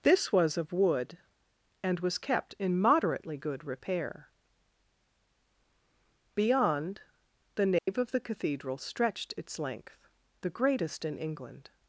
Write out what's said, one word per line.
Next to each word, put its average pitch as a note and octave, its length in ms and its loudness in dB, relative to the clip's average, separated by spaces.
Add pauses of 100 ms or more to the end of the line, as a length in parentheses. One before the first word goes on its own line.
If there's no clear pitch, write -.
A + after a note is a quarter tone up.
This - 280 6
was E3+ 260 4
of E3 160 -4
wood, E3+ 440 2 (680)
and F3+ 160 0
was F3+ 180 -2
kept - 420 -2
in F3+ 200 2
moderately F#3+ 580 2
good C#3+ 260 -6
repair. D3+ 680 -6 (2000)
Beyond, G#3 680 2 (540)
the G3+ 100 2
nave F#3+ 320 2
of B3 140 -2
the B3 80 0
Cathedral C#3 580 -4
stretched - 580 -4
its - 220 -10
length, C3 500 -8 (320)
the F3+ 100 -4
greatest A#3+ 540 -2
in D3+ 140 -6
England. C3+ 520 -10 (180)